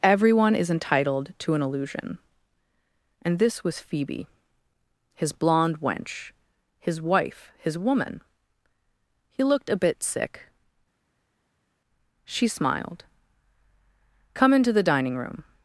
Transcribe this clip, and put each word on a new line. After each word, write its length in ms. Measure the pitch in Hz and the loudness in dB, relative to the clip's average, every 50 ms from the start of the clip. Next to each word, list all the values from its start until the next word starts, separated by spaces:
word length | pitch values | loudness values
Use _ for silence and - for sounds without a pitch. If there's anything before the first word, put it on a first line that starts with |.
| - | 6
Everyone 520 | 190 202 196 214 226 226 220 220 214 220 | 4 4 6 4 4 6 6 4 4 2
is 160 | - 175 170 | 2 0 0
entitled 600 | 170 165 - - 147 135 143 139 135 135 139 - - | -2 -4 0 0 2 2 2 2 -2 -2 -4 -6 -12
to 160 | _ - - 156 | _ -2 -2 0
an 80 | 151 | 0
illusion 560 | 143 135 139 139 139 139 - - - - - - _ _ _ _ _ _ _ _ _ _ _ _ _ _ _ _ _ _ _ _ _ | 0 -2 -2 -4 -6 -6 -8 -10 -8 -8 -12 -12 _ _ _ _ _ _ _ _ _ _ _ _ _ _ _ _ _ _ _ _ _
and 140 | 175 175 | -4 0
this 260 | 170 220 233 - - - | 2 2 0 0 -2 -6
was 160 | 175 - - | -6 -6 -6
Phoebe, 460 | - _ - 147 139 - - - - _ _ _ _ _ _ _ _ _ _ _ _ _ _ _ _ _ _ | -10 _ -4 -4 -4 -4 -6 -10 -10 _ _ _ _ _ _ _ _ _ _ _ _ _ _ _ _ _ _
his 180 | - 165 151 | -4 -4 -4
blonde 480 | - _ 156 165 160 165 165 165 160 156 | -2 _ 0 2 4 4 2 0 -2 -2
wench, 520 | 156 127 87 - - - - - - - _ _ _ _ _ _ _ _ _ _ | -2 -2 -2 -4 -8 -12 -14 -16 -16 -18 _ _ _ _ _ _ _ _ _ _
his 200 | - 180 165 165 | -6 -6 -6 -4
wife, 520 | 160 165 190 185 - - - - - - _ | -2 0 0 0 0 -2 -10 -16 -20 -20 _
his 220 | _ - 165 151 | _ -6 -6 -4
woman. 440 | 170 185 247 277 233 - - - - _ _ _ _ _ _ _ _ _ _ _ _ _ _ _ _ _ _ _ _ _ _ | -2 -2 0 0 0 -2 -4 -8 -14 _ _ _ _ _ _ _ _ _ _ _ _ _ _ _ _ _ _ _ _ _ _
He 140 | _ - 269 | _ -2 2
looked 260 | 269 285 269 _ - | 2 2 0 _ -4
a 80 | 208 | -2
bit 240 | 185 - 170 - _ | 0 0 0 0 _
sick. 460 | - - - - - - - - - _ _ _ _ _ _ _ _ _ _ _ _ _ _ _ _ _ _ _ _ _ _ _ _ _ _ _ _ _ _ _ _ _ _ _ _ | -6 -6 -4 -4 -6 -6 -8 -18 -20 _ _ _ _ _ _ _ _ _ _ _ _ _ _ _ _ _ _ _ _ _ _ _ _ _ _ _ _ _ _ _ _ _ _ _ _
She 240 | - - - 247 | -12 -4 -2 -2
smiled. 560 | 220 - - 156 131 139 73 - - 175 - - _ _ _ _ _ _ _ _ _ _ _ _ _ _ _ _ _ _ _ _ _ _ _ _ _ | -2 -2 -2 -2 -2 -2 -2 -6 -12 -14 -16 -20 _ _ _ _ _ _ _ _ _ _ _ _ _ _ _ _ _ _ _ _ _ _ _ _ _
"Come 220 | _ - 262 262 269 | _ 2 4 6 6
into 180 | 269 247 247 | 4 4 4
the 120 | 214 208 185 | 2 2 4
dining 340 | 175 147 135 131 127 127 | 4 2 2 0 -2 -4
room." 260 | 127 120 - - - - _ _ _ | -6 -8 -10 -12 -16 -18 _ _ _